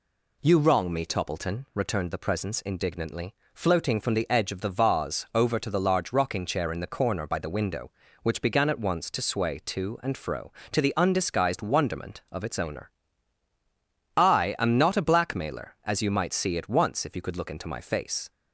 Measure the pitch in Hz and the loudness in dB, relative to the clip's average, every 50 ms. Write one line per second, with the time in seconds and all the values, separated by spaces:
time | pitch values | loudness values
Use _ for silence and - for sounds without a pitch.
0 | _ _ _ _ _ _ _ _ - 147 175 160 147 151 139 113 92 87 85 85 | _ _ _ _ _ _ _ _ 4 6 6 6 6 6 4 4 2 0 -2 -2
1 | 82 - - 101 82 - 76 80 - 95 98 120 135 _ _ 101 98 - - 101 | -2 -2 -2 -2 -2 -2 -6 -4 -4 -4 -4 -4 -8 _ _ -4 -2 0 0 -2
2 | 90 85 87 90 - - 92 85 - 98 110 - - 101 95 85 95 90 82 87 | -2 -2 -6 -4 -2 -2 -2 0 -2 -4 -6 -4 -4 -6 -4 -2 -2 -4 -2 -4
3 | 82 78 - 85 85 98 _ _ _ _ _ - - 165 180 170 - 147 117 104 | -8 -6 -6 -8 -8 -8 _ _ _ _ _ -2 2 4 4 4 4 0 0 0
4 | - 120 110 110 113 - 123 117 104 - 101 90 - 104 92 101 113 110 90 80 | 0 0 0 0 0 2 0 0 0 -2 -6 -4 -4 -4 0 2 2 4 4 2
5 | 76 71 - - - _ - 113 120 120 120 110 - 113 98 98 95 98 92 92 | 0 -2 -6 -8 -8 _ 2 2 2 2 0 -2 -4 -2 -2 0 2 2 2 2
6 | 87 - - 135 135 - - 95 90 85 - 95 87 80 82 87 87 - - - | 0 0 0 0 0 0 -2 -4 -4 -2 -2 -2 0 0 -2 -4 -4 -6 -2 0
7 | 135 120 104 85 76 76 82 80 78 82 87 107 107 98 82 65 60 - _ _ | 0 0 0 -2 -2 -2 -4 -4 -4 -4 -2 -2 -2 -2 -2 -6 -8 -12 _ _
8 | _ - _ _ _ 117 113 - - 117 104 143 143 151 147 - 107 95 87 82 | _ -20 _ _ _ -2 -2 0 -2 0 2 2 2 2 0 0 -2 -2 -2 -2
9 | 80 - - - - - - 101 90 82 71 78 _ - - - 95 98 117 - | -6 -8 -8 -6 -6 -4 -2 -2 -2 -2 -2 -6 _ -6 -4 -4 -4 -4 -6 -4
10 | - 131 131 - - - 78 58 50 - _ - - - - 156 139 139 - - | -4 -6 -6 -4 -4 -6 -6 -6 -6 -12 _ -20 -14 -2 0 2 2 2 2 4
11 | 175 190 185 180 - - - 101 90 87 90 - - 101 127 156 151 113 - - | 4 4 4 2 0 0 2 2 2 2 2 -2 -2 2 2 2 2 2 -2 -6
12 | - - 107 - _ _ - 90 90 82 - - 87 78 73 65 - - _ _ | -8 -12 -14 -16 _ _ -8 -6 -6 -4 -2 -2 -4 -4 -4 -10 -12 -16 _ _
13 | _ _ _ _ _ _ _ _ _ _ _ _ _ _ _ _ _ _ _ _ | _ _ _ _ _ _ _ _ _ _ _ _ _ _ _ _ _ _ _ _
14 | _ _ _ - 175 190 165 101 87 95 - - 117 117 117 123 147 175 196 208 | _ _ _ 6 6 8 6 6 4 0 0 0 2 4 4 4 4 4 2 0
15 | 156 - 160 170 170 - - 92 78 76 65 58 - - - _ _ - 107 - | 2 4 4 4 2 0 -4 -4 -4 -4 -6 -10 -12 -14 -20 _ _ -4 -2 0
16 | 107 101 101 101 90 80 - - - 98 85 85 - - 110 151 170 - - - | 0 0 0 0 -2 -2 -4 -2 -2 0 -2 -2 -2 0 0 2 2 0 -2 -6
17 | - 82 - 90 - 92 85 90 82 - 76 80 - 85 69 60 - - 117 92 | -8 -6 -8 -6 -6 -4 -4 -4 -6 -6 -6 -8 -6 -6 -8 -8 -4 -4 -4 -4
18 | - - - - - - _ _ _ _ | -2 -4 -8 -8 -8 -12 _ _ _ _